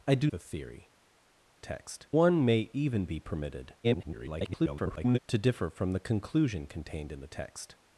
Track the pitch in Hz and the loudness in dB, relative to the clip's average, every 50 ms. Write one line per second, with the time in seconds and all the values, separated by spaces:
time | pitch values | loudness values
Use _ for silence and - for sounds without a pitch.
0 | _ - 139 127 143 151 95 87 - - - 80 65 60 60 - - _ _ _ | _ 2 2 4 4 0 0 -2 -8 -8 -8 -8 -8 -10 -12 -16 -20 _ _ _
1 | _ _ _ _ _ _ _ _ _ _ _ _ - - - - - - - - | _ _ _ _ _ _ _ _ _ _ _ _ -10 -8 -8 -8 -8 -14 -16 -16
2 | - _ - 156 165 175 180 165 135 117 117 113 107 - - 139 147 147 120 104 | -8 _ 4 6 6 6 6 6 6 6 6 4 4 0 -2 -2 0 2 2 0
3 | 92 78 82 76 - - - 78 73 71 65 65 64 - - _ - 117 120 - | 0 0 -4 -6 -4 -4 -4 -4 -4 -4 -6 -8 -12 -14 -18 _ 2 2 2 2
4 | - - 76 55 62 69 78 78 - 90 90 - 165 - 71 - 95 87 - - | -2 -8 -10 -8 -8 -8 -4 -6 -4 -4 -2 -2 -2 -2 0 -2 -2 -2 -2 0
5 | 82 123 123 123 _ - - 107 101 127 120 - 95 80 - - 98 92 92 92 | 2 2 2 2 _ 0 -2 2 2 2 2 2 -4 -4 -2 -2 0 0 0 -2
6 | - - 113 101 - - - 156 156 127 101 80 71 73 - 85 76 - - 80 | 0 0 0 0 0 0 2 2 2 2 0 -4 -8 -8 -10 -10 -8 -6 -6 -8
7 | 73 69 73 69 67 67 - - 73 - _ - - - - _ _ _ _ | -6 -8 -10 -12 -12 -12 -10 -10 -10 -10 _ -16 -16 -16 -18 _ _ _ _